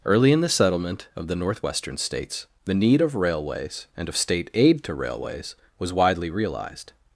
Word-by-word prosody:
Early 120 +8 +6
in 155 +2 +5
the 170 - +1
settlement 90 - +1
of 80 - -9
the 90 - -3
northwestern 90 +4 -4
states - - -4 0.2
the 95 - -2
need 115 +10 +5
of 160 -5 +1
railways, 85 -6 -3
and - - -7
of - - -4
state 85 -1 0
aid 150 +7 +5
to - - -6
railways, 70 - -7 0.2
was 90 0 -5
widely 90 -2 +2
realized. 105 +6 -6
95 Hz, 175 wpm, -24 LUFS, 90-120 Hz, 0.2 s, Early